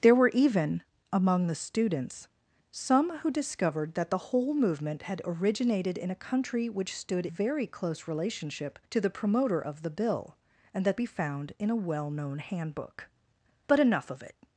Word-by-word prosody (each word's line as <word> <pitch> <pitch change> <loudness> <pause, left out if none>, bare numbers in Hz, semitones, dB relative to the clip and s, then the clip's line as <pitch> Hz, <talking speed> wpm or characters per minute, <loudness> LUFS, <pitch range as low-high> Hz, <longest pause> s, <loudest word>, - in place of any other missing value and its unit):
There 235 0 +11
were 250 0 +8
even, 215 - +3 0.3
among 185 -2 +4
the 165 - 0
students, 160 - -2 0.4
some 295 +5 +3
who 320 - 0
discovered 170 - -1
that 170 -1 -2
the 185 -1 -2
whole 255 +4 +2
movement 150 - 0
had 195 0 -5
originated 195 +1 +1
in 180 - -5
a 185 - -7
country 250 -2 0
which 195 -3 -4
stood 180 -2 -2
very 225 - -1
close 170 -6 -6
relationship 155 -4 -4
to 230 - +2
the 200 - +2
promoter 210 -1 +2
of 150 +1 -8
the 165 - -4
Bill, 215 +8 -2 0.4
and 195 -2 -2
that 195 +1 +2
be 240 +3 -2
found 145 -8 -5
in 210 +1 0
a - - +2
well 155 -8 -2
known 145 -1 -5
handbook. 160 -1 -7 0.6
But 285 0 +7
enough 265 -5 +4
of - - -9
it! - - -16
190 Hz, 175 wpm, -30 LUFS, 160-235 Hz, 0.6 s, There